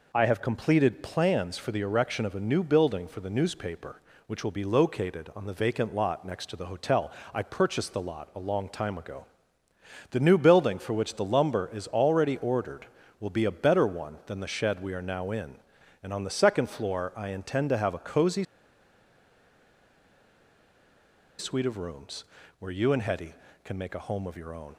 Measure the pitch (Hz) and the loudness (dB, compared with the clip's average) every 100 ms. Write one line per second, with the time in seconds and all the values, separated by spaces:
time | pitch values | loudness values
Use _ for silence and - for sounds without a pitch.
0 | _ 117 113 113 - 110 - 160 135 - | _ 2 4 4 0 -2 4 6 6 2
1 | - - 180 151 87 - - 104 101 110 | -6 0 2 2 -2 -6 -6 -4 0 0
2 | 127 - 107 95 104 156 165 151 156 98 | 0 -2 -4 -2 0 0 4 4 4 0
3 | 87 - 95 110 175 - 90 82 - - | -8 -10 -4 0 0 -2 -8 -8 -12 -16
4 | _ - - 110 110 95 98 120 165 - | _ -20 -10 -6 -4 -4 2 4 4 2
5 | 92 82 78 104 98 90 110 123 110 98 | -4 -6 -12 -12 -10 -2 0 0 -2 0
6 | 101 80 92 90 - 85 90 92 - 123 | 0 -2 -8 -10 -12 -10 -10 -8 2 2
7 | - - - - 101 - 185 - - 101 | 0 -12 -8 -6 -6 0 0 2 -4 -6
8 | 90 78 73 - 95 101 95 - 104 92 | -6 -8 -12 -8 -4 -4 -4 -4 -4 -4
9 | - 69 - _ _ _ _ _ - - | -10 -14 -16 _ _ _ _ _ -20 -20
10 | - 127 151 190 147 180 135 90 - 110 | -4 2 6 8 10 8 6 -2 -2 -2
11 | 110 - 98 127 151 110 90 110 98 113 | -2 -2 2 2 2 0 -2 -8 -4 2
12 | 143 160 147 131 120 127 101 69 - - | 4 4 2 0 0 -2 -2 -12 -18 -20
13 | - _ 104 98 107 90 143 185 120 87 | -20 _ -4 0 0 2 4 4 2 0
14 | 76 78 - 98 95 - 110 95 95 92 | -10 -12 -10 -8 -6 -2 0 0 -4 -6
15 | 92 92 92 110 78 64 _ _ - _ | -4 -4 -4 -4 -6 -14 _ _ -20 _
16 | 95 101 98 - 202 202 123 - 104 92 | -6 -6 -4 4 4 4 -4 -4 -2 -2
17 | 92 113 101 95 - 135 147 120 104 87 | -4 -6 -8 -8 -4 -2 0 2 0 -2
18 | - 147 175 185 190 _ _ _ _ _ | -2 2 2 0 -6 _ _ _ _ _
19 | _ _ _ _ _ _ _ _ _ _ | _ _ _ _ _ _ _ _ _ _
20 | _ _ _ _ _ _ _ _ _ _ | _ _ _ _ _ _ _ _ _ _
21 | _ _ _ - - 131 127 107 87 73 | _ _ _ -12 -4 -2 -2 -4 -8 -10
22 | - - - - - _ 98 92 120 139 | -14 -16 -16 -20 -20 _ -8 0 2 2
23 | 101 92 82 - - _ - 95 92 85 | 0 -4 -6 -16 -20 _ -10 -6 -6 -8
24 | - 101 92 85 82 82 73 | -4 -4 -4 -8 -10 -12 -12